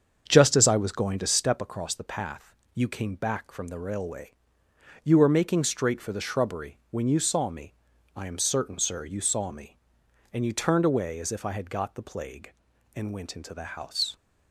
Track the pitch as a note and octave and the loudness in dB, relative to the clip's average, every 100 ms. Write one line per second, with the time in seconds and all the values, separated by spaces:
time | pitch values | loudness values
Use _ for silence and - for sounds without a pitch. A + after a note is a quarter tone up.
0 | _ _ - D3 C#3 C#3 A#2+ A2 G2 - | _ _ 6 8 8 6 6 6 0 -2
1 | G2 F#2+ F#2 - C3 A#2+ G2 G2+ E2 - | -4 -2 0 0 0 -2 -4 -10 -8 -8
2 | - - F2 C#2+ - _ _ - A#2+ - | -8 -8 -8 -10 -18 _ _ -4 -4 -2
3 | G#2+ F2+ A2 A2 - - F2+ E2+ F#2 G#2 | -6 -4 -4 -4 -8 -12 -10 -8 -6 -6
4 | F2+ C#2+ D2 _ _ _ _ _ - - | -6 -10 -14 _ _ _ _ _ -20 -8
5 | D3 D#3+ D3 D#3 F3 F3+ C#3+ - B2 A#2+ | 4 8 8 6 4 2 0 0 0 0
6 | - G2+ - - A#2 F2 D2 - _ A#2 | -6 -6 -2 0 0 -2 -12 -16 _ -2
7 | A#2+ D3+ - E3+ A#2 E2 C#2+ _ _ _ | 2 2 2 0 -2 -6 -14 _ _ _
8 | _ - F#2+ E2+ - C3+ A#2+ F2+ - F2 | _ -12 -10 -4 0 0 -2 -4 -4 -4
9 | D2+ G2 - A2+ F#2+ D2 C#2+ _ _ _ | -6 -4 -2 -2 -4 -8 -16 _ _ _
10 | _ _ _ A#2+ A#2+ A2 - E3 E3+ C3 | _ _ _ -4 -2 0 2 4 4 2
11 | E2+ E2 E2 G#2+ G#2+ G2+ F2+ G2+ G2 - | -2 -6 -6 -6 -6 -6 -6 -4 -4 -6
12 | - - C#2 C2+ - _ _ _ _ - | -10 -8 -8 -12 -20 _ _ _ _ -8
13 | G#2+ G2+ F2 E2+ D#2+ E2 D#2+ - D2 - | -8 -8 -10 -12 -12 -12 -10 -10 -8 -2
14 | - - _ _ _ | -2 -4 _ _ _